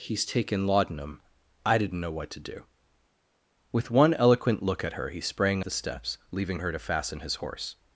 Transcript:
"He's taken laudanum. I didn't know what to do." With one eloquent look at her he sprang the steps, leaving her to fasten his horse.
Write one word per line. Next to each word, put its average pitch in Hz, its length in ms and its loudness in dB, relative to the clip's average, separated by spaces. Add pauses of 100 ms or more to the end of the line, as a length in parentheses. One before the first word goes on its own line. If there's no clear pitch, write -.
"He's - 220 -2
taken 107 400 0
laudanum. 78 560 2 (420)
I 113 140 4
didn't 90 240 0
know 85 100 -4
what 78 200 -8
to - 80 -12
do." - 240 -12 (1080)
With 117 200 0
one 151 240 6
eloquent 120 480 4
look 95 200 -2
at 87 100 -4
her 67 160 -6
he 85 120 -8
sprang 98 420 0
the 95 80 -6
steps, - 460 -6 (160)
leaving 92 260 -2
her 87 140 -4
to 80 160 -8
fasten 80 320 -4
his - 140 -6
horse. - 420 -10 (180)